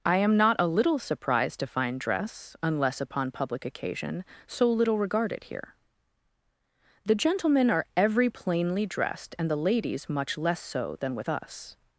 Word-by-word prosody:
"I 175 +2 +5
am 205 +2 +4
not 215 +2 +6
a 175 - +4
little 225 - +3
surprised 140 - -1
to 135 - -3
find 130 0 -2
dress, 210 - -4
unless 140 -5 0
upon 135 -1 -3
public - - -5
occasion, 180 - -6 0.2
so 245 -1 +2
little 230 -1 +3
regarded 210 +2 -1
here. - - -11 1.3
The 220 - +4
gentlemen 295 - +3
are 165 -8 +1
every 215 +7 +4
plainly 180 -1 -1
dressed, 195 - -4
and 165 -1 -1
the 155 - +1
ladies 185 - -1
much 140 -2 -2
less 170 +2 0
so 125 -4 -5
than 130 -2 -3
with - - -6
us. - - -6
180 Hz, 160 wpm, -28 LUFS, 150-225 Hz, 1.3 s, not